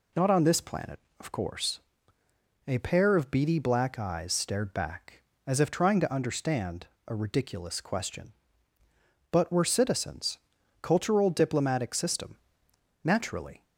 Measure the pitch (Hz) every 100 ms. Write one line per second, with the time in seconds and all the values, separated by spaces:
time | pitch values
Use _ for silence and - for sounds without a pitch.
0 | _ - 190 185 156 165 - 85 - 73
1 | _ _ - - 90 - - - _ _
2 | _ _ _ _ _ _ - 123 - 175
3 | 202 190 135 131 147 165 127 120 127 -
4 | 101 82 85 - - 101 104 - 80 90
5 | - - _ _ - 131 147 - 180 208
6 | 156 135 123 - - 143 90 87 - _
7 | - 110 107 - - 98 87 - - 95
8 | - - 90 _ _ _ _ _ _ _
9 | _ _ _ 170 175 175 170 - 254 165
10 | 143 - - - _ _ _ _ - 175
11 | - 214 202 165 165 151 135 127 120 -
12 | 175 - - - _ _ _ _ _ _
13 | 151 220 - 85 71 - _